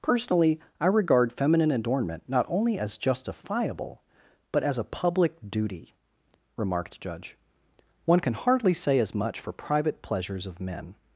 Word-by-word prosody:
"Personally, 175 -10 +3 0.2
I 170 - +2
regard 175 - +4
feminine 155 +5 +3
adornment 120 - -1
not 125 -2 +2
only 210 +3 +1
as 105 - -2
justifiable, 130 0 -3 0.5
but - - +1
as 145 -3 0
a 115 - -1
public 175 - +1
duty," 105 -4 -4 0.6
remarked 90 -5 -3
Judge. - - -10 0.7
"One 170 +1 +6
can 130 -9 -1
hardly 245 - +3
say 145 -6 +3
as 110 -5 0
much - - -2
for - - -8
private 150 +1 -1
pleasures 95 +1 -4
of 90 -2 -12
men." 95 -2 -8
135 Hz, 145 wpm, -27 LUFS, 110-175 Hz, 0.7 s, One